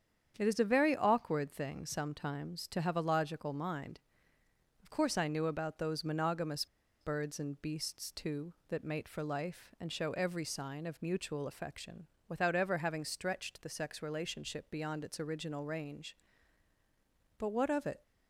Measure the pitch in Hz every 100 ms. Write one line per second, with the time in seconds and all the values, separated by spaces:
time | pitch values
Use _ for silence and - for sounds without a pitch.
0 | _ _ _ - 214 214 208 262 311 269
1 | 208 240 - 151 143 - 139 156 156 -
2 | 147 147 147 143 151 175 - 180 165 170
3 | 160 160 156 160 151 139 175 151 139 -
4 | _ _ _ _ _ _ _ _ - -
5 | 302 - 156 156 160 151 160 - 160 160
6 | 156 156 160 170 160 151 - _ _ _
7 | - 147 147 - 147 143 156 156 - -
8 | - - 165 147 165 - _ 165 151 156
9 | - - 151 143 170 - - - 170 -
10 | 156 - 185 175 156 - 139 143 170 151
11 | 165 190 - 147 139 - 143 - - -
12 | 160 _ _ 165 175 175 190 175 165 160
13 | 151 - 185 185 - - 160 - 156 -
14 | 151 156 170 - 143 - - 156 156 151
15 | 151 - 151 156 160 147 147 160 147 147
16 | 151 - _ _ _ _ _ _ _ _
17 | _ _ _ _ 214 220 277 294 208 -
18 | _ _